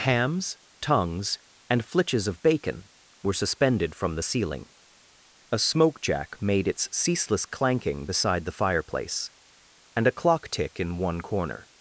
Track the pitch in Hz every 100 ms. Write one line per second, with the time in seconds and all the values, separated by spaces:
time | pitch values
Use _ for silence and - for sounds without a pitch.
0 | 135 123 127 175 185 - - - - 135
1 | 85 85 104 - - - - 123 - 180
2 | 175 120 98 87 160 156 - - 95 -
3 | - - - - 101 - 135 113 82 -
4 | 92 80 - 127 87 67 - - - -
5 | - - - - - 113 - 160 160 151
6 | - 73 71 - 101 101 92 - - -
7 | - 175 - 101 - - 131 127 82 71
8 | 73 90 107 87 85 - 98 87 - 67
9 | 58 - - - - - - - - -
10 | 113 - 175 165 - - 73 - 87 87
11 | 90 85 - 101 82 50 - -